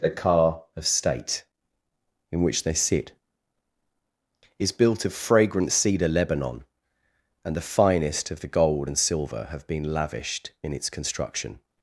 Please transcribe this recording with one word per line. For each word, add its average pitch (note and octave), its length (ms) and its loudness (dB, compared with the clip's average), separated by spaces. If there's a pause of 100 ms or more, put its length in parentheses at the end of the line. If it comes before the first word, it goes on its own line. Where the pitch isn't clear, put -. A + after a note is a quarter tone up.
The D#2+ 80 2
car E2 540 2 (120)
of D#2 120 -6
state - 560 -2 (880)
in E2+ 100 0
which E2+ 220 0
they D#2+ 100 -2
sit - 380 0 (1500)
is G2 140 0
built A#2 340 2
of F#2+ 80 -2
fragrant G#2 580 4
cedar F#2 360 2
Lebanon, D2+ 560 0 (840)
and D#2 100 -4
the E2+ 60 -4
finest F2 720 2
of - 80 -10
the - 80 -12
gold D2+ 420 2
and C#2+ 100 -6
silver C#2+ 540 -2
have D2 160 -12
been D#2 260 -4
lavished - 580 -6 (120)
in D2 100 -4
its - 160 -6
construction. - 720 -8 (240)